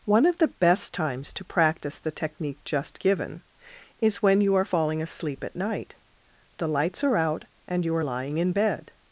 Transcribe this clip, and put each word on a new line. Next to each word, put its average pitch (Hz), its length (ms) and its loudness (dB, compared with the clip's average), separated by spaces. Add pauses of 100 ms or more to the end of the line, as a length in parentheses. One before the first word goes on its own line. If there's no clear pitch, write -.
One 214 200 4
of 339 140 2
the 311 80 4
best 185 480 2
times 139 380 -4
to - 120 -12
practice 160 540 0
the 156 120 -4
technique 151 540 -6
just - 360 -4
given 180 440 -2 (560)
is 220 240 2
when 196 160 4
you 196 160 2
are 190 100 2
falling 160 380 0
asleep 156 420 -4
at - 140 -8
night. 185 400 -6 (640)
The 160 100 -2
lights 156 340 0
are 269 140 2
out 160 300 0 (200)
and 180 180 -2
you 165 120 0
are 160 80 0
lying 139 380 -2
in 180 140 0
bed. 196 400 -2 (180)